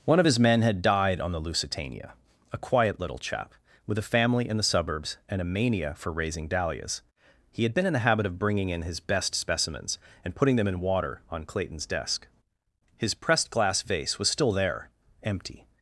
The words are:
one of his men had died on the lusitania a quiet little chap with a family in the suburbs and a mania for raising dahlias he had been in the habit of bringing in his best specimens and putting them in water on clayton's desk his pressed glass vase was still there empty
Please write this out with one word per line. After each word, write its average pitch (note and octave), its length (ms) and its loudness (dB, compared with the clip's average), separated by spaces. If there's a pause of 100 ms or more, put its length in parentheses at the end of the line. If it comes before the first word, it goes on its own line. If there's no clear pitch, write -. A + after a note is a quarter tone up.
one D#3+ 160 6
of F3 60 6
his C3 160 4
men A#2 220 6
had G#2+ 200 2
died G2 380 2
on F2 140 -4
the D#2+ 80 -4
lusitania C#2+ 720 -6 (400)
a - 40 -8
quiet A2+ 440 2
little C#2+ 160 -6
chap - 360 -8 (320)
with G#2+ 140 -2
a - 160 -2
family A#2+ 320 4
in A2 80 -2
the G#2+ 80 0
suburbs D#2+ 540 0 (100)
and F#2+ 140 -4
a F2 40 -2
mania F#2 520 0
for F2 160 -6
raising D#2+ 340 -4
dahlias E2+ 540 -4 (500)
he A2+ 120 -2
had A2+ 100 2
been F#3 120 0
in F#3 80 2
the A#2+ 140 2
habit A2 180 4
of F2 140 -4
bringing G2+ 300 2
in E2+ 140 -2
his E2 180 -8
best - 340 -2
specimens - 640 -4 (260)
and F2+ 120 -6
putting C3+ 200 4
them G#2 120 2
in F2+ 140 -2
water F2+ 400 -2 (100)
on D#2+ 140 -6
clayton's D#2+ 420 -6
desk - 400 -4 (680)
his A2 200 -2
pressed - 340 0
glass G2+ 320 2
vase D2+ 380 -4
was G2+ 100 0
still B2+ 220 2
there F#2 380 -2 (340)
empty - 440 -6 (140)